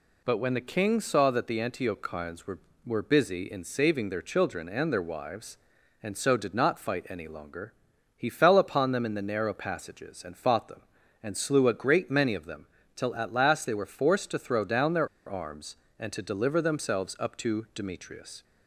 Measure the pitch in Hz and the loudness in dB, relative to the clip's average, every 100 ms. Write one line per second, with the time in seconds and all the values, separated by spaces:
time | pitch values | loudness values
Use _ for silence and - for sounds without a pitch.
0 | _ _ - 110 127 123 - 180 202 226 | _ _ -2 0 0 -2 -2 0 2 0
1 | - 151 139 123 113 113 117 - 123 98 | 2 4 4 2 -2 -4 -4 -2 -2 -2
2 | - 90 85 85 - 92 _ _ - 110 | -6 -6 -6 -8 -10 -12 _ _ -4 -4
3 | 98 147 113 90 98 104 85 - 151 147 | 4 4 4 -6 -6 -10 -8 0 2 2
4 | 101 90 - 180 170 87 82 107 160 110 | -2 -6 -2 0 0 -2 -6 -4 0 0
5 | 82 78 71 98 - - _ _ _ _ | 0 -6 -6 -10 -14 -20 _ _ _ _
6 | 107 98 135 120 98 98 156 - - 92 | -10 -2 2 2 0 0 0 0 -6 -6
7 | - 90 80 78 73 82 104 _ _ _ | -6 -12 -12 -14 -14 -12 -14 _ _ _
8 | _ _ 117 - 165 196 - 147 131 127 | _ _ -8 6 8 8 6 2 2 0
9 | 113 104 98 107 110 95 104 85 - - | -2 -2 -2 -2 -2 -2 -6 -8 -10 -16
10 | - - 90 87 - 110 - - _ _ | -16 -14 -14 -2 2 2 0 -20 _ _
11 | _ _ 110 92 - 139 127 107 123 170 | _ _ -8 -6 4 6 6 4 4 2
12 | 180 139 135 95 80 76 78 _ _ - | 4 2 2 0 -6 -14 -16 _ _ -4
13 | 127 117 107 117 135 156 - 104 98 - | -4 -2 -2 2 4 4 -2 -4 -4 0
14 | 139 202 - 156 - 120 95 113 151 170 | 2 2 -2 -8 0 0 2 2 2 2
15 | 143 _ - 98 78 76 - - _ _ | -2 _ -8 -8 -8 -10 -16 -18 _ _
16 | 113 - 92 98 123 165 160 151 - 98 | -8 -8 -6 -2 0 2 0 -2 -2 -2
17 | 95 - 117 - 120 107 110 - 98 87 | -2 -6 -8 -4 -2 -2 -4 -8 -8 -8
18 | - - - - _ _ | -12 -16 -16 -18 _ _